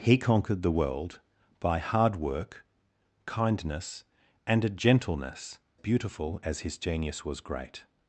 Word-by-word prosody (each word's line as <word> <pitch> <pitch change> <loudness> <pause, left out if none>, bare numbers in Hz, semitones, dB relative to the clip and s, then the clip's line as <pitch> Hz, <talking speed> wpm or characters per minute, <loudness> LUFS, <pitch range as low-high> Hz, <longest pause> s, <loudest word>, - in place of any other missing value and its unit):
He 120 +2 +8
conquered 110 -6 +2
the 85 - +4
world 80 -5 -1 0.4
by 85 -1 +1
hard 110 +6 +3
work, 80 -4 -5 0.6
kindness, 105 -10 -2 0.4
and 115 0 +4
a - - +3
gentleness 90 - +2 0.2
beautiful 105 -9 -2
as - - -3
his - - -6
genius 80 -3 -3
was - - -6
great. 65 0 -9
95 Hz, 125 wpm, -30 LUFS, 80-115 Hz, 0.6 s, He